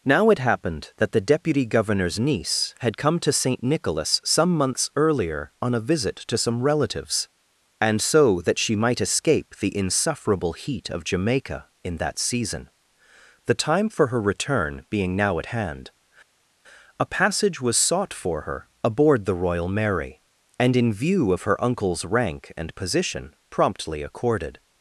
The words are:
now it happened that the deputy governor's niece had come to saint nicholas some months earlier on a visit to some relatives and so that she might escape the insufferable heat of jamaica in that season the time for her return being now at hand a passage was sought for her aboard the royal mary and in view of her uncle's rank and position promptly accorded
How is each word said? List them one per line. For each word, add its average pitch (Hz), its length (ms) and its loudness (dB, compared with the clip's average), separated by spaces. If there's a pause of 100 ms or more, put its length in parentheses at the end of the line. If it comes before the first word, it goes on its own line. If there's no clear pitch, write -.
now 175 280 6
it 196 80 4
happened 98 580 -2
that 107 140 0
the 113 100 2
deputy 143 420 2
governor's 101 560 0
niece 113 600 -2
had 113 180 -2
come 160 220 0
to 156 120 0
saint 127 320 -2
nicholas 98 640 -2
some 175 320 4
months 131 380 0
earlier 104 560 0 (100)
on 123 140 0
a 113 100 -2
visit 127 300 0 (100)
to 117 140 -2
some 120 240 -2
relatives 143 680 -2 (500)
and 107 220 2
so 120 400 4
that - 160 0
she - 180 0
might 117 240 0
escape - 560 0
the 98 220 -2
insufferable 95 760 -2
heat - 360 -8
of 82 140 -6
jamaica 98 640 -2 (160)
in 87 140 -6
that 80 200 -4
season 85 540 -4 (720)
the 120 80 2
time 190 360 0
for 151 180 2
her 117 140 0
return 92 680 -2
being 92 260 0
now 101 220 2
at - 160 -6
hand 76 380 -6 (1080)
a - 80 -2
passage 190 540 0
was 120 180 0
sought 185 340 0
for 80 280 -4
her 69 280 -10 (140)
aboard 120 440 4
the 98 100 0
royal 87 320 0
mary 95 540 -2 (360)
and 127 180 4
in 120 160 4
view 131 400 2
of 87 100 0
her - 200 0
uncle's 104 420 -2
rank 92 520 -2
and 82 180 -8
position 90 640 -4 (140)
promptly 92 520 -2
accorded 80 560 -4 (240)